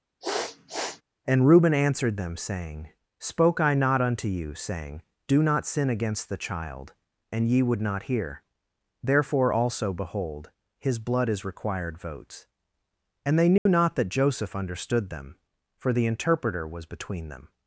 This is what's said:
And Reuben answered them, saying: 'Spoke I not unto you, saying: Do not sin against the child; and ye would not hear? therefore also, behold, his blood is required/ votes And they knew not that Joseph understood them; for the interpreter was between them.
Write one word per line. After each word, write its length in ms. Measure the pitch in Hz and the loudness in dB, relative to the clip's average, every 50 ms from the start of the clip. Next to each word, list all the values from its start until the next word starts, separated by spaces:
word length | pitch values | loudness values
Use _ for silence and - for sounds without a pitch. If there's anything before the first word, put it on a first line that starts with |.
| _ _ _ _ - - - - - - - _ _ - - - - - - - _ _ _ _ _ | _ _ _ _ -6 -4 -4 -4 -4 -6 -10 _ _ -10 -8 -8 -8 -8 -10 -14 _ _ _ _ _
And 220 | - 131 131 127 | 2 4 6 8
Reuben 260 | 139 165 175 165 165 156 | 10 8 8 8 6 2
answered 440 | 139 143 143 135 - 131 117 104 | 2 2 2 0 0 0 -2 0
them, 200 | 101 92 85 85 | -2 -4 -6 -6
saying: 520 | - - - 101 90 87 80 78 76 78 78 _ _ _ _ _ _ | -8 -6 -6 -6 -6 -6 -8 -10 -12 -12 -14 _ _ _ _ _ _
'Spoke 400 | - - - - 165 170 170 - | -14 -10 0 2 2 4 4 2
I 140 | 160 147 143 | 2 2 4
not 280 | 139 135 131 135 127 | 4 4 4 4 2
unto 260 | 127 123 120 - - | 2 2 0 -2 -2
you, 260 | 107 95 90 80 76 76 | -2 -2 -2 -4 -6 -8
saying: 480 | - - - 98 82 76 71 73 82 _ _ _ _ _ | -10 -6 -6 -6 -6 -6 -8 -12 -14 _ _ _ _ _
Do 140 | - 139 147 | 2 2 4
not 240 | 156 156 151 143 - | 4 2 0 0 -2
sin 240 | - - 151 143 135 | -4 -4 -2 0 0
against 400 | 120 101 113 110 107 - - _ | 0 0 -2 -2 -4 -6 -6 _
the 80 | 98 | -8
child; 560 | 90 - - 95 82 82 76 65 65 67 - _ _ _ _ _ _ _ _ | -8 -6 -6 -6 -6 -6 -8 -10 -12 -14 -16 _ _ _ _ _ _ _ _
and 160 | - 113 113 | -4 -2 0
ye 160 | 117 123 127 131 | 2 2 2 2
would 180 | 120 120 101 | 2 0 0
not 220 | 110 107 98 98 - | -2 -2 -4 -4 -4
hear? 400 | - 127 113 92 73 71 - _ _ _ _ _ _ _ _ _ _ _ _ | -4 -4 -2 -2 -4 -8 -14 _ _ _ _ _ _ _ _ _ _ _ _
therefore 500 | - 123 139 147 143 - - 135 127 123 | -2 2 2 2 2 2 2 2 4 4
also, 420 | 73 117 120 123 - - 113 101 92 | 4 2 2 0 -2 -2 -4 -2 -2
behold, 580 | 85 95 87 - 104 90 80 76 76 78 - _ _ _ _ _ _ | -4 -6 -4 -4 -4 -4 -4 -6 -10 -12 -16 _ _ _ _ _ _
his 200 | - 139 123 113 | -2 -2 -2 -2
blood 300 | 110 120 123 123 123 113 | -2 -2 0 0 0 0
is 160 | 107 95 - | -2 -2 -4
required/ 520 | 95 - - - 107 98 92 87 85 80 | -8 -10 -4 -4 -4 -2 -2 -4 -6 -8
votes 500 | 80 - 82 76 65 55 _ - - - _ _ _ _ _ _ _ _ _ _ _ _ _ _ _ _ | -8 -10 -10 -10 -10 -14 _ -20 -20 -20 _ _ _ _ _ _ _ _ _ _ _ _ _ _ _ _
And 140 | 143 151 160 | 0 2 4
they 80 | 170 | 6
knew 220 | 175 185 202 _ 202 | 6 4 4 _ 4
not 260 | 180 170 170 165 - | 4 4 2 2 2
that 140 | - 113 90 | 0 -2 0
Joseph 460 | - 131 135 143 131 - 107 95 - | 2 2 2 2 2 -2 -6 -6 -4
understood 540 | 98 95 90 90 85 - - 120 120 104 90 | -6 -4 -4 -6 -8 -4 0 0 0 0 -2
them; 280 | 78 73 69 67 - _ _ _ _ _ _ _ _ | -10 -12 -12 -14 -18 _ _ _ _ _ _ _ _
for 160 | _ - 131 117 | _ -2 0 2
the 120 | 120 117 | 2 2
interpreter 640 | 113 113 - - 165 165 - - 113 90 87 80 | 0 0 -2 0 0 0 0 0 -4 -2 -2 -6
was 180 | 78 82 85 82 | -6 -8 -10 -10
between 440 | _ 87 - - - 101 87 80 76 | _ -12 -12 -8 -8 -8 -8 -8 -10
them. 200 | 69 64 67 _ _ _ _ | -12 -16 -18 _ _ _ _